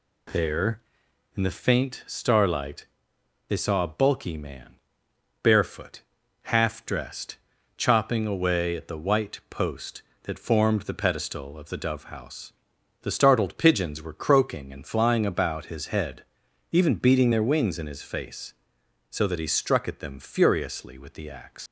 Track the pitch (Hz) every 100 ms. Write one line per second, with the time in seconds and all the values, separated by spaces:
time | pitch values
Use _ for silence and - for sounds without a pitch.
0 | _ _ - 87 80 78 101 110 _ _
1 | _ _ _ - 95 - - 123 131 -
2 | - - - 110 98 76 69 73 - _
3 | _ _ _ _ _ 101 - 98 87 -
4 | 135 135 95 78 73 69 55 _ _ _
5 | _ _ _ _ 113 110 92 - 67 -
6 | _ _ _ _ - 117 113 - - 92
7 | 69 - - - _ _ _ - - 117
8 | 101 113 107 98 90 87 87 85 - 80
9 | 85 107 104 - _ - 90 69 - -
10 | _ _ - 92 - 110 110 107 - 90
11 | 98 85 - 76 69 76 73 - 82 76
12 | - 71 62 - - _ _ _ _ _
13 | 104 - 139 123 98 - 165 117 85 76
14 | 80 73 - 139 127 80 67 69 - 110
15 | 117 117 104 92 87 80 - 80 - 104
16 | 78 65 _ _ _ _ _ 170 175 101
17 | 127 131 123 113 110 156 110 82 76 73
18 | - 78 67 - - _ _ _ _ _
19 | _ - 101 82 80 - - 127 - -
20 | 76 69 - - 160 85 69 - - 65
21 | 69 - 76 67 - - -